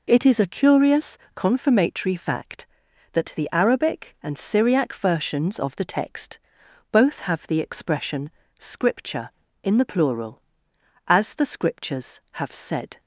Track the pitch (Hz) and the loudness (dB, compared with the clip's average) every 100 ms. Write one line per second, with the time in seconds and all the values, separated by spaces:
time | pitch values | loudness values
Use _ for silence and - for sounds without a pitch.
0 | - 240 269 233 190 - 277 277 285 285 | 4 4 6 4 0 2 4 6 6 2
1 | - - _ - 185 254 - 233 170 - | 0 -16 _ -2 0 2 2 2 2 -2
2 | 185 180 - 131 - - - _ _ _ | -4 -4 -4 -6 -8 -20 -20 _ _ _
3 | _ - - - - 165 202 254 - - | _ -4 -4 -4 -2 2 2 2 0 -2
4 | - _ 151 143 - 208 226 254 - - | -14 _ -8 -8 -2 2 4 2 0 -2
5 | 190 165 - 143 165 - 139 - 180 - | 0 0 -2 -2 -2 -2 -6 -4 -6 -6
6 | - - - - _ _ _ _ _ 214 | -8 -12 -16 -18 _ _ _ _ _ 4
7 | 269 - - 165 - 160 - - - 147 | 4 0 -6 -6 -2 -4 -2 -8 -4 -4
8 | - 139 147 _ _ _ - - 247 - | -4 -6 -8 _ _ _ -16 -2 -2 -2
9 | - 131 113 _ _ _ - 220 254 180 | -8 -8 -10 _ _ _ 0 0 0 0
10 | 147 117 113 113 _ _ _ _ _ _ | 0 0 -8 -12 _ _ _ _ _ _
11 | - 180 214 - 294 - 165 - - 135 | 2 2 2 -4 -4 0 -4 -4 -8 -8
12 | - - _ - 135 - - 147 - - | -8 -18 _ -10 -8 -8 -6 -8 -8 -18